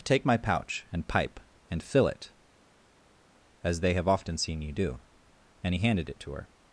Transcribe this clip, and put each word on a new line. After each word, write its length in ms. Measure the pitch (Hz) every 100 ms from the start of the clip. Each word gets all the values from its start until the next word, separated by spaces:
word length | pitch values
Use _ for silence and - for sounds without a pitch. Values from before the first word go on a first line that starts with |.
"Take 220 | - 131
my 100 | 139
pouch 520 | 117 - 82 - - -
and 160 | 87 -
pipe, 320 | 101 71 - - _ _
and 140 | 82
fill 240 | - 139 98
it, 240 | - - _ _ _ _ _ _ _ _ _ _ _ _ _
as 160 | 92 82
they 140 | 90
have 120 | 90 85
often 320 | 98 - 82
seen 240 | - 80
you 80 | 76
do," 300 | 71 90 64 - _ _ _ _ _
and 100 | 92
he 80 | 90
handed 260 | 117 101 67
it 120 | -
to 140 | -
her. 160 | 71 82 _ _